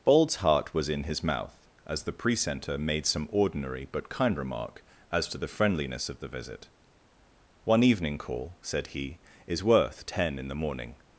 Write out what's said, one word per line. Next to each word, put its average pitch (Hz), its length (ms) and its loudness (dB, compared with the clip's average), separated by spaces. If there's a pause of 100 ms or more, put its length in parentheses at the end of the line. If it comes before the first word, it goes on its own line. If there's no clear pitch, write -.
Bold's 151 340 6
heart 76 360 4
was 76 160 0
in 73 140 -2
his 73 200 -4
mouth, 64 360 -4 (260)
as 78 180 -6
the 80 100 -6
precentor 73 680 -2
made 76 260 -2
some 76 260 -2
ordinary 71 600 0
but - 180 -6
kind 120 260 0
remark 64 480 -8 (280)
as 85 160 0
to - 100 -10
the 78 100 -4
friendliness 76 640 0
of 67 120 -10
the 73 60 -10
visit. 62 420 -12 (960)
"One 113 180 6
evening 90 340 4
call," 67 460 -6
said 73 240 -4
he, 69 320 -8 (260)
"is 87 180 -2
worth 101 440 4
ten 78 340 -2
in 67 80 -8
the 69 80 -6
morning. 65 400 -4 (240)